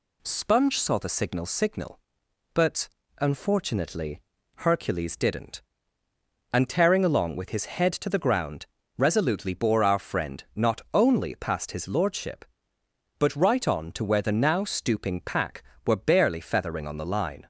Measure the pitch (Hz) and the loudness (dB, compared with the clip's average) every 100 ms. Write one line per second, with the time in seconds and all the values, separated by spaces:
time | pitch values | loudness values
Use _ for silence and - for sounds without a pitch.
0 | _ _ - - - 226 277 - - 110 | _ _ -10 -8 2 4 4 0 0 -2
1 | 92 - 101 87 85 - 214 - 73 - | -2 -4 -4 -4 -6 -2 -2 -2 -10 -12
2 | _ _ _ _ _ - 160 - - _ | _ _ _ _ _ 2 2 0 -10 _
3 | _ _ 143 143 - 202 - 104 82 82 | _ _ -2 0 0 0 0 -2 -2 -4
4 | 78 73 _ _ _ - 170 170 - 87 | -6 -8 _ _ _ -2 0 0 0 -2
5 | 85 - 113 73 - - _ _ _ _ | -4 0 -2 -2 -12 -18 _ _ _ _
6 | _ _ _ _ _ 127 131 - 170 190 | _ _ _ _ _ 0 0 4 4 4
7 | 185 131 85 76 95 107 - - 180 - | 4 2 0 -4 -6 -6 -6 -2 -2 0
8 | 202 180 135 98 76 76 - _ _ - | -4 -2 2 0 -2 -10 -16 _ _ 0
9 | 139 214 156 101 95 90 113 110 101 98 | 2 2 0 0 -4 -2 2 4 4 2
10 | - 92 76 69 - - 117 110 - 180 | 0 -4 -2 -8 -10 0 0 0 -2 2
11 | 254 226 82 62 - 90 - 92 - 123 | 4 2 0 -6 -4 -4 -4 -8 -4 -2
12 | 196 - - - - _ _ _ _ _ | -2 -4 -10 -12 -18 _ _ _ _ _
13 | _ _ 147 143 185 254 - 87 80 - | _ _ 0 4 2 2 0 -2 -4 -6
14 | 104 104 104 107 143 175 202 - - 107 | 0 2 2 2 2 0 -2 -4 0 0
15 | - 90 - 165 87 - - - - 107 | -2 -4 -2 -4 -4 -8 -20 -6 -2 0
16 | - 180 131 82 - 110 87 80 73 76 | 4 4 2 -2 -2 -2 -2 -6 -6 -6
17 | 82 104 85 65 | -4 -2 -4 -6